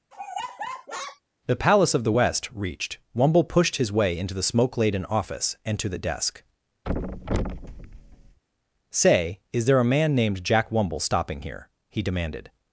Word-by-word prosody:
The 125 - +1
Palace 180 -2 +5
of 140 -6 +1
the 110 - +2
West 120 +2 +2
reached, 100 -5 -6 0.2
Wumble 155 +8 +5
pushed 170 0 +2
his 125 -7 -1
way 100 -5 +2
into 95 +3 -5
the 95 -1 -4
smoke 120 +5 +2
laden 105 -4 +1
office 110 -1 -2
and 105 -2 -3
to - - -2
the - - -6
desk. - - -3 2.5
"Say, 90 +3 +4
is 120 -1 -1
there 135 -2 +6
a 120 +2 +3
man 150 -1 +3
named 100 -6 0
Jack 110 +2 +3
Wumble 110 -7 -1
stopping - - -1
here?" - - -12 0.2
he 110 - -4
demanded. 90 -5 -5
110 Hz, 145 wpm, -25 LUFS, 100-130 Hz, 2.5 s, there